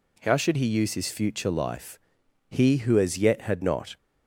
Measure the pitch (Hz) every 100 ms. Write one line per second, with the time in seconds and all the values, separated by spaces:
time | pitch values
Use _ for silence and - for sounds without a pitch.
0 | _ _ 107 139 - 151 123 110 107 92
1 | - - 104 - 101 80 65 60 - -
2 | _ _ _ _ _ - 127 139 117 110
3 | 92 92 104 113 - 92 92 65 - -
4 | _ _